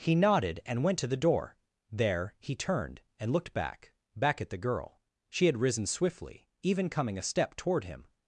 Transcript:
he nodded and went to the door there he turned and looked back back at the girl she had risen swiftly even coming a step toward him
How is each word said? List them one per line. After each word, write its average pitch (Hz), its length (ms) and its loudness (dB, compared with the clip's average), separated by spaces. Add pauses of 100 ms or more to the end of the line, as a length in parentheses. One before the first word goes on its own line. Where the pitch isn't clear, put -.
he 165 140 4
nodded 165 500 4
and 123 180 -2
went 180 160 2
to 127 100 -2
the 131 100 0
door 147 380 2 (340)
there 101 480 0
he - 160 -6
turned 85 460 -2 (180)
and 113 140 -2
looked 170 200 -2
back 76 400 -6 (220)
back 139 260 0
at 98 80 -6
the 92 160 -8
girl 120 360 -4 (280)
she - 180 2
had 139 100 4
risen 113 300 0
swiftly - 600 -4 (160)
even 185 260 0
coming 110 300 -2
a - 100 -6
step - 280 -2
toward 175 260 -2
him 76 240 -12 (200)